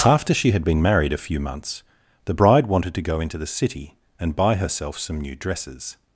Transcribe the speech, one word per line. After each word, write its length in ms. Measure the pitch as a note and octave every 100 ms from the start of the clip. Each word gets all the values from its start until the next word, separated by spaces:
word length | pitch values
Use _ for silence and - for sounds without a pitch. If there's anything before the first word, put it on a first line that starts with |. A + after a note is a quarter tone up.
After 300 | A#2+ D3+ -
she 160 | E3 C3
had 140 | G2
been 180 | D#2+ D#2
married 320 | F2 G2+ D2
a 140 | D2 -
few 120 | D#2
months 440 | C#2+ C#2 - - _ _ _ _
the 80 | -
bride 320 | F2 G#2 C3+
wanted 300 | A#2 F#2 F2+
to 80 | F2+
go 160 | E2 D#2+
into 180 | D#2+ D#2
the 80 |
city 540 | D#2 - C3 C#2 C#2+ _ _ _
and 160 | E2
buy 200 | D2+ G2+
herself 420 | G#2 F#2+ - D2 -
some 240 | - D#2
new 140 | C#2
dresses. 640 | C2 F#2+ F2+ - B1+ - - _